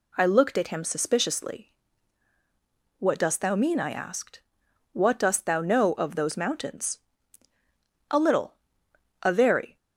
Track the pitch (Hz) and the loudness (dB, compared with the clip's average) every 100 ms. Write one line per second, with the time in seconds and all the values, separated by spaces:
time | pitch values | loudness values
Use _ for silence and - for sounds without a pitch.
0 | _ - 185 208 269 - 175 165 160 - | _ 0 4 4 2 0 -4 -6 -6 -6
1 | - 240 165 - - - - _ _ _ | 0 0 0 -4 -8 -14 -18 _ _ _
2 | _ _ _ _ _ _ _ _ _ _ | _ _ _ _ _ _ _ _ _ _
3 | 190 147 160 - 190 196 294 330 147 - | -2 2 -2 0 -2 0 0 -2 -4 -8
4 | - - - - _ _ _ _ _ - | -10 -12 -14 -20 _ _ _ _ _ 0
5 | 202 240 196 190 - 165 165 247 196 - | 0 2 0 0 -2 -2 0 2 2 0
6 | 151 - 151 214 226 302 - - - - | -4 -2 -4 -2 -6 -6 -10 -8 -10 -10
7 | _ _ _ - _ _ _ _ _ _ | _ _ _ -20 _ _ _ _ _ _
8 | _ 294 320 196 - _ _ _ _ _ | _ 2 4 2 -2 _ _ _ _ _
9 | _ _ 185 185 247 160 - _ _ | _ _ 0 4 4 2 -2 _ _